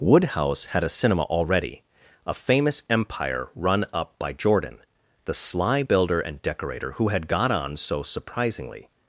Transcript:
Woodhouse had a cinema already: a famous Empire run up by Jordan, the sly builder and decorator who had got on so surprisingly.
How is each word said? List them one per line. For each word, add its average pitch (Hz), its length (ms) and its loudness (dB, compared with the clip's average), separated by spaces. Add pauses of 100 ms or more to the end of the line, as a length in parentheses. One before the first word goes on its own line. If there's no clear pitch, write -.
Woodhouse 82 640 4
had 87 180 0
a 80 60 0
cinema 95 360 2
already: 82 580 -2 (420)
a - 80 -4
famous 143 560 0
Empire 69 640 -2
run 95 400 2
up 82 240 -4
by 73 160 -4
Jordan, 87 460 0 (460)
the 80 80 -4
sly 110 500 0
builder 90 400 2
and 76 200 -8
decorator 67 520 -6
who 110 160 0
had 87 180 -2
got 113 240 0
on 73 240 -2
so 73 280 -4
surprisingly. 104 840 -6 (200)